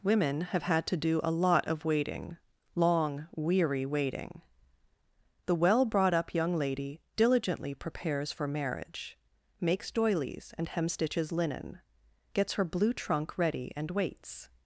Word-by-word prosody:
Women 185 -8 +3
have 180 -1 -2
had 160 0 +2
to 180 - +1
do 160 +1 +2
a 165 - +1
lot 175 +1 +4
of 160 0 -2
waiting 155 +2 -1 0.4
long, 160 -4 +2
weary 155 -4 +2
waiting. 140 -1 -3 1.0
The 180 - +3
well 200 +10 +5
brought 195 -5 +3
up 165 0 +1
young 170 +1 +1
lady 140 0 -3
diligently 220 - +3
prepares 150 -1 -4
for 150 -3 -4
marriage; 140 -3 -5 0.4
makes 175 +3 0
doilies, 210 - 0
and 165 0 -3
hemstitches 165 -1 -1
linen; 165 -3 -3 0.5
gets 200 -1 +1
her 200 - +2
blue 190 +6 +1
trunk 150 -9 -2
ready 160 -8 0
and 155 +3 -4
waits. 185 - -4
165 Hz, 140 wpm, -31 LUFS, 150-180 Hz, 1.0 s, well